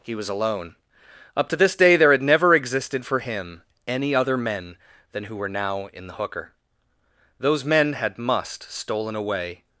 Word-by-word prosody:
He 115 - -8
was 105 -2 -7
alone. 100 -5 -4 0.6
Up - - 0
to - - -1
this 190 0 +4
day 180 -1 +8
there 160 -4 +7
had 135 -2 +5
never 160 +5 +6
existed 135 -3 0
for 130 0 -1
him 95 -9 -8 0.3
any 135 +3 -2
other 130 0 +2
men 100 -7 -6 0.3
than 105 - -8
who 110 +1 -12
were 100 -1 -5
now 100 0 -4
in 95 -1 -17
the 90 - -15
hooker. - - -8 0.9
Those 145 +1 0
men 150 -1 +3
had 110 -7 -4
must 120 +2 -4
stolen 110 0 -5
away. 90 -4 -5
115 Hz, 180 wpm, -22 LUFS, 100-140 Hz, 0.9 s, day